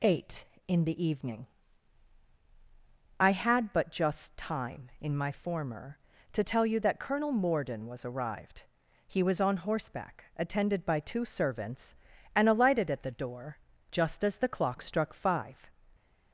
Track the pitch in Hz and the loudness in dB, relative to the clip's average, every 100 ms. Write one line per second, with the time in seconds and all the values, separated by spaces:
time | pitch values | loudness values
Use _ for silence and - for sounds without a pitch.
0 | 226 165 - - - - - 175 160 160 | 4 2 -2 -14 -14 -18 0 2 2 0
1 | 165 147 131 110 127 _ _ _ _ _ | 0 0 -4 -8 -14 _ _ _ _ _
2 | _ - _ _ _ - - - - - | _ -20 _ _ _ -20 -20 -20 -20 -20
3 | _ - 190 185 233 247 220 175 165 - | _ 2 2 4 2 2 2 0 -2 0
4 | 156 - - - - 151 123 - 123 - | 0 -2 -12 -14 -6 -4 -4 -8 -16 -8
5 | 151 143 143 - 175 170 139 110 135 - | -4 -2 -2 -4 -6 -4 -4 -8 -12 -16
6 | _ - - - 202 226 226 220 202 - | _ -20 -6 -2 0 2 2 2 2 0
7 | - 277 294 240 180 160 131 113 113 123 | -4 -2 0 0 2 0 -2 -6 -8 -8
8 | 123 127 120 95 78 - - _ _ _ | -6 -4 -4 -4 -12 -20 -20 _ _ _
9 | - 190 180 185 196 196 180 214 - 127 | -4 0 2 2 2 0 -2 -4 -4 -12
10 | - - - - 175 214 202 196 170 156 | -12 -18 -18 -6 -2 0 0 0 0 -2
11 | - 233 240 - 151 117 107 127 - - | -2 -4 -4 -2 -2 0 -6 -8 -12 -18
12 | - - - 208 220 220 254 254 165 139 | -20 -20 -2 4 6 6 6 4 0 -2
13 | 135 120 127 123 139 - _ _ _ - | -4 -6 -6 -6 -12 -14 _ _ _ 0
14 | 165 - 208 - 254 - 139 120 - 170 | 0 2 0 0 -4 0 0 0 -2 -2
15 | 156 - 190 170 107 135 - _ - - | -2 0 0 0 -2 -14 -20 _ -20 -20
16 | _ _ _ | _ _ _